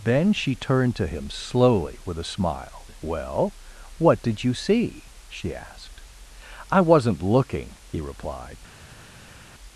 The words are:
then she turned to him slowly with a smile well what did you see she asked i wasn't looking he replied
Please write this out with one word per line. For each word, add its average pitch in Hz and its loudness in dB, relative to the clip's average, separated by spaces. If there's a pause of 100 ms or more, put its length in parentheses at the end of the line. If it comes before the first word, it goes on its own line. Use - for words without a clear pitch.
then 156 4
she 135 0
turned 131 2
to 98 -2
him 73 -6
slowly 120 2
with 87 -6
a 82 -6
smile - -4 (140)
well 80 -2 (420)
what 160 6
did 113 -2
you 123 2
see - 0 (160)
she - -8
asked - -16 (720)
i 196 6
wasn't 123 6
looking 92 0 (100)
he 87 -6
replied 69 -10 (1200)